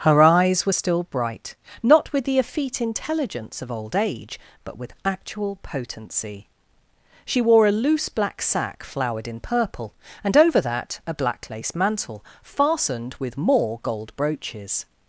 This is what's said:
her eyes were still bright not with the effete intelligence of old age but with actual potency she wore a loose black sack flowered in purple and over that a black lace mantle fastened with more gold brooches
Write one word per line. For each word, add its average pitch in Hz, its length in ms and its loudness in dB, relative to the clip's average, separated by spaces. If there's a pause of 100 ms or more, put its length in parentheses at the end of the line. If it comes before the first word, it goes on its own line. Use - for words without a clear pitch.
her 151 220 6
eyes 180 420 4
were 196 80 2
still 175 320 0
bright 120 520 -4 (280)
not 277 300 6
with 269 100 0
the 262 140 0
effete 262 420 -2
intelligence 226 800 -4
of 120 80 -10
old 110 260 -6
age 139 440 -4 (240)
but - 140 -10
with 123 160 -10 (100)
actual 202 580 -6
potency 107 840 -8 (800)
she 247 160 0
wore 226 240 8
a 208 60 6
loose 277 360 2
black - 340 -4
sack - 400 -4
flowered 117 460 -4
in 117 140 -8
purple 214 520 -2 (300)
and 202 140 4
over 302 240 6
that 120 440 -4
a 160 80 -6
black - 360 -2
lace 113 260 -8
mantle 190 480 -2 (180)
fastened 135 760 -2
with 127 160 -6
more 143 460 0
gold 110 340 -6
brooches 139 680 -6 (220)